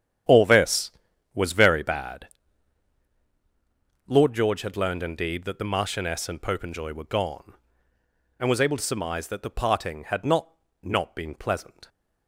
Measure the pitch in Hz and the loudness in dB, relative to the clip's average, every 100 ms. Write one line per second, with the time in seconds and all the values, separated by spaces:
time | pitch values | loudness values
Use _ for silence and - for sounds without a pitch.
0 | _ _ - 123 101 113 82 - - _ | _ _ 6 8 10 6 6 -2 -6 _
1 | _ _ _ 95 92 87 104 78 73 73 | _ _ _ -4 -2 6 6 6 -2 -4
2 | 64 65 - _ _ _ _ _ _ _ | -6 -14 -18 _ _ _ _ _ _ _
3 | _ _ _ _ _ _ _ _ _ _ | _ _ _ _ _ _ _ _ _ _
4 | - 131 147 113 107 101 104 98 95 90 | 2 4 4 2 0 0 -6 -2 -2 -2
5 | 87 82 85 87 98 98 104 98 104 - | -6 -4 -4 -4 -8 -8 -4 -2 -2 -4
6 | 90 82 - 82 - 95 87 82 80 76 | -6 -6 -8 -8 -6 -6 -8 -10 -10 -12
7 | 78 107 87 71 - - _ _ _ _ | -6 -4 -4 -8 -18 -20 _ _ _ _
8 | _ _ _ _ 127 117 143 143 - 113 | _ _ _ _ -2 2 0 0 -4 -4
9 | 82 82 - 104 110 - 117 104 92 76 | -4 -6 -6 -10 -8 -4 0 0 -2 -10
10 | - 101 135 160 - _ _ _ 90 101 | -8 -6 0 -2 -2 _ _ _ -4 -4
11 | 82 - 80 73 - 92 - _ - _ | -4 -10 -10 -8 -4 -4 -6 _ -20 _
12 | _ _ | _ _